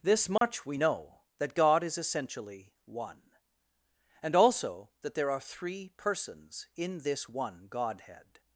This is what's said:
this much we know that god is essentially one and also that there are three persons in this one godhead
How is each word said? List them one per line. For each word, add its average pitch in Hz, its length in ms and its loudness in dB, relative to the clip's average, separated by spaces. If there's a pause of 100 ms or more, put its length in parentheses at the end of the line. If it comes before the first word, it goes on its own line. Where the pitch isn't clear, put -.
this 214 240 2
much - 380 4
we 139 140 -6
know 135 460 0 (160)
that 143 180 -4
god 156 260 6
is 170 160 -6
essentially 104 760 -8 (100)
one 104 380 -12 (1000)
and 160 140 0
also 123 540 4 (100)
that 147 140 -8
there 143 160 0
are 135 100 -2
three 185 560 -12
persons 82 800 -8
in 175 240 -6
this 139 280 -4
one 107 400 -8
godhead 104 720 -8 (140)